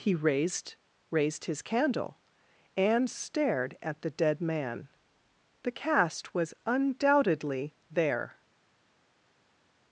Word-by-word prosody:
He 200 -4 +2
raised 155 +1 0 0.3
raised 155 -1 +1
his 155 -4 -3
candle 245 +3 0 0.6
and 230 +6 +4
stared 270 - -1
at 155 -1 -6
the 165 - -2
dead 155 0 +1
man. 155 -6 -3 0.8
The 245 - -1
cast 270 - +1
was 170 -2 -1
undoubtedly 235 - +2 0.2
there. 160 -2 0
165 Hz, 95 wpm, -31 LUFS, 150-245 Hz, 0.8 s, and